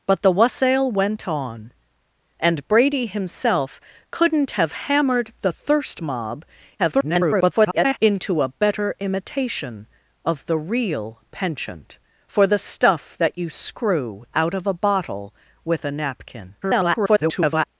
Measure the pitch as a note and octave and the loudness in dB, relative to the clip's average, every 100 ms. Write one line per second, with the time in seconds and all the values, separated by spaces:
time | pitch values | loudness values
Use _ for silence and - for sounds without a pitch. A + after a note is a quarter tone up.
0 | - F#3+ G3 F3+ A#3+ - B3+ C4 C4+ G3 | 0 2 4 4 2 4 2 2 0 0
1 | G3 G#3+ - D3+ C3 A2+ A2 _ _ _ | -2 -2 -4 -4 -4 -8 -16 _ _ _
2 | _ _ _ _ E3+ D#3+ - A3 C#4 C4+ | _ _ _ _ 0 0 2 2 4 0
3 | A3+ G#3 F#3 - A#3+ F3 C3+ - - - | -4 -4 -4 -2 0 0 -2 -8 -20 -20
4 | _ - E4+ D#4 C#4 - D#3+ - - C#4+ | _ 0 2 2 0 0 -2 -2 -2 0
5 | C#4 B3 A#3 - F#3 - - D4 - - | 2 0 -4 -4 -4 -4 0 0 0 -6
6 | D#3 B2 A2 B2+ - - - _ D#3+ C4 | -4 -4 -4 -6 -12 -20 -20 _ 2 2
7 | D3+ F3 F3 G3+ F3+ A3+ G#3 - C4+ C4 | 2 2 2 4 2 4 4 4 0 2
8 | A3 G3 - E3 C3 _ G#3 G#3 G#3 - | 2 2 -2 0 0 _ 0 0 -4 -4
9 | G3 F#3+ - C#4 B3+ - C3 G#2+ A2 _ | -4 -4 -4 -4 -4 -4 -8 -10 -16 _
10 | _ _ D3 D#3 - D#3+ D#3+ A#3+ A3+ C3 | _ _ -4 -4 -2 -4 -2 -2 -2 -4
11 | G#2+ A2 _ - F3+ C#3+ - E2+ C#2 - | -6 -12 _ -6 -6 -4 -8 -10 -16 -20
12 | _ _ _ - G3 G3+ - - B3 E3 | _ _ _ 2 4 2 0 2 2 2
13 | - - E3 - E3+ - - - A3 E3+ | -6 -2 -2 -2 -6 -4 -6 -4 -2 0
14 | A#2+ G2+ - - E3 F#3+ F#3+ F3 G3+ G3 | -2 -8 -4 -2 0 0 -4 0 0 0
15 | - G2+ G2+ _ _ _ D#3+ E3 D3 C#3+ | -2 -8 -10 _ _ _ -4 -2 -2 -4
16 | D3 B2+ - A#2 F#2 - G3 A3 F3 F3 | -6 -8 -14 -14 -14 -8 -2 0 2 0
17 | G3 D#3 D#3+ - D3+ D#3+ D#3 | 4 4 2 0 0 0 -2